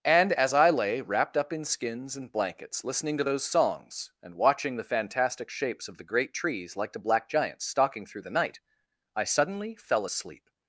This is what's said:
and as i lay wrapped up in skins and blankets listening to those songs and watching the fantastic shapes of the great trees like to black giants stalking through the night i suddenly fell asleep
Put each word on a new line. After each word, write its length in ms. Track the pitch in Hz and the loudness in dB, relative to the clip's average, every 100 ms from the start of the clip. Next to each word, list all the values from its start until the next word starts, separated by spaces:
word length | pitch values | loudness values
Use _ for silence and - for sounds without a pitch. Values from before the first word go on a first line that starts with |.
and 300 | 147 170 196 | 6 4 4
as 220 | 165 131 | 2 2
i 160 | 139 165 | 6 6
lay 320 | 147 101 123 | 6 0 -2
wrapped 340 | 98 104 143 147 | 0 0 2 0
up 160 | 143 | -2
in 140 | 160 151 | -6 -6
skins 500 | - 120 117 135 135 | -4 -4 -6 -10 -12
and 160 | 123 | -6
blankets 540 | 107 95 - - - 120 | -2 -2 -4 -10 -8 -6
listening 320 | 135 156 151 | -4 -4 -2
to 60 | |
those 220 | 139 139 | 0 -2
songs 680 | - 170 123 78 57 - - _ | 0 2 2 0 -12 -14 -14 _
and 140 | 92 | -16
watching 400 | 85 117 143 143 | 2 4 4 -4
the 80 | 120 | -6
fantastic 680 | 101 117 104 131 127 - 117 | -2 -2 -2 0 0 -2 -10
shapes 380 | - 131 107 - | -4 -4 -4 -12
of 100 | 90 | -16
the 60 | |
great 300 | 85 113 135 | -2 -2 0
trees 420 | - 170 110 87 | -4 -4 -4 -8
like 160 | 95 107 | -6 -6
to 80 | 110 | -4
black 280 | 104 113 - | 2 0 2
giants 380 | 151 110 - | 0 0 -4
stalking 400 | - - 131 113 | -4 2 2 0
through 160 | 95 104 | -12 -12
the 80 | 95 | -4
night 300 | 131 143 - _ _ _ _ _ | -2 -2 -6 _ _ _ _ _
i 80 | 107 | -4
suddenly 520 | 104 - 156 202 214 | 0 2 2 -2 -8
fell 300 | 220 - 117 | -12 0 0
asleep 460 | 95 - 87 73 _ _ | 0 -6 -10 -16 _ _